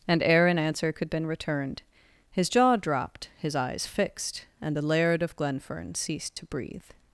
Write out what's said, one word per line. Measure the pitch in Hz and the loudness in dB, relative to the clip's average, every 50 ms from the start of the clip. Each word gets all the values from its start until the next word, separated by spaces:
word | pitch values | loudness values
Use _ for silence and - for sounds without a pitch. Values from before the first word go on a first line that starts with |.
| _ | _
and | - 170 165 - | 2 2 4 6
ere | - 165 165 175 | 6 6 6 6
an | 175 175 165 | 6 4 2
answer | 156 156 156 - - 160 | 2 0 0 0 -2 -2
could | 156 - 165 156 | -2 -4 -6 -4
been | - 160 160 | -4 -4 -4
returned | 156 160 - - - 151 143 139 135 - - _ _ _ _ _ _ _ _ _ _ - | -4 -6 -6 -4 -4 -2 -2 -2 -4 -8 -10 _ _ _ _ _ _ _ _ _ _ -2
his | 190 180 | 0 0
jaw | - - 247 254 254 247 | 4 4 6 6 6 4
dropped, | 208 - 160 143 127 - - _ - - - _ _ | 2 0 -2 -2 -2 -2 -6 _ -16 -18 -18 _ _
his | - 156 131 | -6 -2 0
eyes | 139 127 127 - - - | 0 -2 -2 -4 -6 -8
fixed, | - - - 196 - - - - - - - - _ _ _ | -4 -2 -2 -2 -2 -2 -8 -8 -8 -8 -10 -16 _ _ _
and | - 156 147 | -6 -4 -2
the | 151 | -2
Laird | 147 151 156 160 165 170 170 165 | 0 2 2 4 4 2 2 2
of | 170 165 - | 0 -4 -4
Glenfern | - 151 143 135 131 - - - 160 170 170 170 | -4 -4 -4 -4 -6 -8 -8 -10 -10 -8 -8 -8
ceased | - - - 156 143 - - | -8 -6 -6 -6 -6 -8 -12
to | _ - - | _ -14 -12
breathe! | _ - 135 110 - - 190 - - - _ _ _ | _ -8 -8 -6 -8 -12 -14 -16 -18 -20 _ _ _